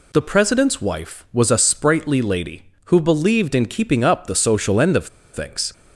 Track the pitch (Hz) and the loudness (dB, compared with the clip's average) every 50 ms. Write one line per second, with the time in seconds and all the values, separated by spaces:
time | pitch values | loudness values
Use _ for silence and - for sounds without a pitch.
0 | _ _ - 151 147 - - 196 208 202 - 247 277 269 - - 98 98 87 78 | _ _ -2 -2 -2 0 0 0 0 2 0 0 0 0 -2 -4 -4 -4 -4 -6
1 | 78 - - - - _ - 117 120 113 123 107 - - - - - 147 160 160 | -10 -12 -16 -20 -20 _ 0 0 2 2 2 2 2 0 -2 0 0 0 0 0
2 | - 151 139 131 117 101 95 90 85 80 82 90 - - _ _ _ - 175 180 | -2 -2 -2 -2 0 -2 -2 -4 -4 -8 -12 -16 -20 -20 _ _ _ 2 2 4
3 | 156 165 160 151 156 208 226 226 202 143 139 127 120 - - - 220 - 156 117 | 4 2 2 2 2 2 2 2 0 0 0 0 0 -2 -2 -6 -2 0 0 2
4 | 120 160 175 - - - 92 - - 117 110 101 - - 98 107 143 190 160 104 | 2 2 0 0 -4 -6 -4 -2 0 0 0 0 0 0 2 2 2 2 2 0
5 | 87 - - _ _ _ - - 76 71 - - - - - _ _ _ - | -2 -4 -18 _ _ _ -12 -12 -12 -10 -8 -10 -10 -10 -10 _ _ _ -20